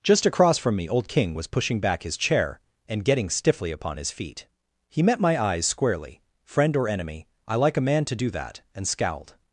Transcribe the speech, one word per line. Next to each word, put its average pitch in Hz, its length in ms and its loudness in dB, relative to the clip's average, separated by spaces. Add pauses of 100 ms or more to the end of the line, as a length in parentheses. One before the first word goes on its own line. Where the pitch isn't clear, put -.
Just - 220 4
across 175 320 4
from 113 180 0
me 85 140 -4
old 120 180 0
King 92 280 0
was 78 120 -6
pushing 113 360 -2
back 92 220 0
his - 120 -6
chair 90 460 0 (260)
and 107 160 -4
getting 120 260 2
stiffly - 400 0
upon 78 280 -6
his 73 140 -6
feet. - 360 -10 (400)
He 156 160 0
met 233 160 4
my 165 200 2
eyes 92 260 0
squarely 82 560 -2 (220)
friend 147 320 0
or 127 120 0
enemy, 82 400 -6 (180)
I 110 100 -4
like 147 220 2
a 143 40 0
man 143 240 0
to 127 100 -4
do 117 160 -2
that 69 320 -10 (120)
and 95 140 -6
scowled. 78 460 -4 (180)